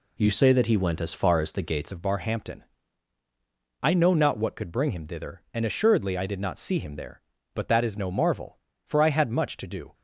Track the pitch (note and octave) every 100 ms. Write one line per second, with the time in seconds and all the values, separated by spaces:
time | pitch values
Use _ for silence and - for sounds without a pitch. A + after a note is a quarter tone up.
0 | _ - G#2 - C3+ B2+ G#2+ G#2+ F2+ E2
1 | E2 - F#2+ E2+ D#2+ - E2 D2+ - F2
2 | F#2+ G2 A2+ A2+ - - _ _ _ _
3 | _ _ _ _ _ _ _ _ C3+ F3+
4 | F3 E3+ D3 A2 G#2+ - F#2+ F2+ D3 F2
5 | D#2 E2 D2+ - _ A#2 A2+ - A3 F#3+
6 | F#2+ F2+ F#2+ F#2+ F#2+ - - F3+ E2 D2
7 | B1+ - _ _ _ - G2+ A2+ A#2+ G#2
8 | F#2+ F#2+ E3+ G#2+ B1 _ _ _ _ D3+
9 | D#3 C#3+ C3+ B2 C3 - F#2 F#2+ C#2+ _